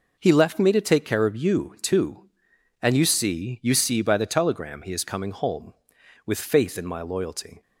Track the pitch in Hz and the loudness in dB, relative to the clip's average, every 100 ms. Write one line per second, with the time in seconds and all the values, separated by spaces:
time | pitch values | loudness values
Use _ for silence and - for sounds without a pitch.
0 | _ _ 190 151 160 - 190 208 202 156 | _ _ 4 6 4 4 2 2 2 2
1 | - 110 110 110 170 185 - - - 190 | 2 0 2 0 0 0 -2 -10 0 0
2 | 82 - _ _ _ _ _ _ 120 127 | 0 -8 _ _ _ _ _ _ 0 2
3 | 160 - 107 85 107 120 120 127 - 117 | 2 0 -2 -4 -6 -4 0 0 0 0
4 | 107 104 110 156 170 117 76 73 92 87 | 2 2 2 0 0 -2 -8 -12 -8 -8
5 | - 95 98 98 131 78 - _ _ _ | -6 -6 -6 -6 -6 -6 -12 _ _ _
6 | - - - 107 - 156 98 - 90 85 | -20 -16 -6 -6 2 0 2 -6 -8 -8
7 | 85 92 85 - - 80 _ _ | -6 -6 -6 -8 -14 -20 _ _